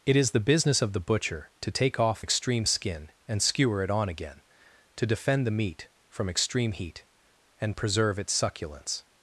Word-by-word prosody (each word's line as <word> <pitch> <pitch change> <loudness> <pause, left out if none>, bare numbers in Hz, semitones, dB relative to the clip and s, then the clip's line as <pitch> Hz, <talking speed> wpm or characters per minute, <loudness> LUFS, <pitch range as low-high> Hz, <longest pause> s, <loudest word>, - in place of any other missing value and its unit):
It 135 - +4
is 140 -4 +5
the 120 - +3
business 145 +4 +4
of 115 -6 0
the 105 - -2
butcher 90 -5 -2
to - - -4
take 130 -1 0
off 110 -3 +1
extreme 120 -3 +1
skin 80 -7 0 0.2
and 110 -3 -3
skewer 105 -4 +3
it 95 - -4
on 105 0 0
again, 85 -3 -10 0.5
to - - -1
defend 135 +4 +1
the 110 - 0
meat 105 -7 -4 0.2
from 95 - -5
extreme 115 +6 +1
heat, 90 -5 -11 0.5
and 105 -3 -3
preserve 105 +1 +1
its 100 - -2
succulence. - - -2
110 Hz, 180 wpm, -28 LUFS, 100-125 Hz, 0.5 s, is